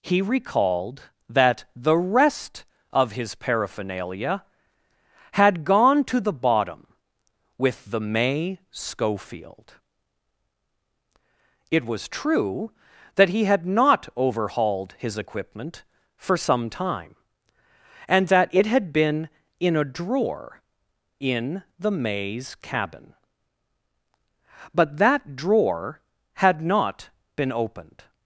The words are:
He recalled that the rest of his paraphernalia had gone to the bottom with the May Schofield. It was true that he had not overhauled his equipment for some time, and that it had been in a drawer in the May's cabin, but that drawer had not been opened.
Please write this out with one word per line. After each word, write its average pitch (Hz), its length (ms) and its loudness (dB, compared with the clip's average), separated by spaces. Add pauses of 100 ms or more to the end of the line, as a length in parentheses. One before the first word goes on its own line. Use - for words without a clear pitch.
He 180 200 0
recalled 117 800 -2 (260)
that 123 360 2 (100)
the 147 220 2
rest 208 680 0 (260)
of 127 220 2
his 113 220 -6
paraphernalia 98 1080 -4 (920)
had 202 300 4
gone 247 420 4
to 247 140 -2
the 196 140 -2
bottom 110 540 0 (720)
with 127 340 -2
the 110 80 -2
May 131 600 -2 (120)
Schofield. 98 1040 -8 (1900)
It 160 160 0
was 113 240 -6
true 190 640 -2 (440)
that 190 140 6
he 208 160 0
had 190 200 2
not 226 520 2
overhauled 107 800 -2
his 110 200 -6
equipment 107 680 -10 (340)
for - 180 0
some 123 340 0
time, 120 460 -6 (920)
and 190 200 2
that 185 240 6
it 214 140 4
had 214 260 0
been 156 380 0 (300)
in 170 180 2
a 151 80 2
drawer 139 760 -4 (580)
in 135 440 -2 (160)
the 202 120 0
May's 110 640 -4
cabin, - 580 -8 (1600)
but 147 240 2
that 208 380 2
drawer 127 680 0 (340)
had 180 260 2
not 160 480 -2 (260)
been 131 160 -2
opened. 110 540 -6 (200)